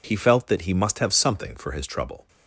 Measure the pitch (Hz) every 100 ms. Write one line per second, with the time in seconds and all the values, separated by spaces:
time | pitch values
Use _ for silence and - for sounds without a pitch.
0 | - 104 120 123 - 98 85 92 101 -
1 | 113 - - 110 - - - 67 69 -
2 | 64 - _ _